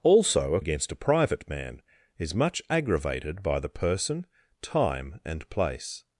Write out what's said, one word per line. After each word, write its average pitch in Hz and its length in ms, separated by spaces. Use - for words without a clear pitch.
Also 156 520
a - 60
Against 73 340
a 82 40
private - 520
man, 65 340
is 82 160
much 139 360
aggravated 82 720
by 71 180
the 67 80
person, 95 580
time, 71 640
and 80 260
place. 76 540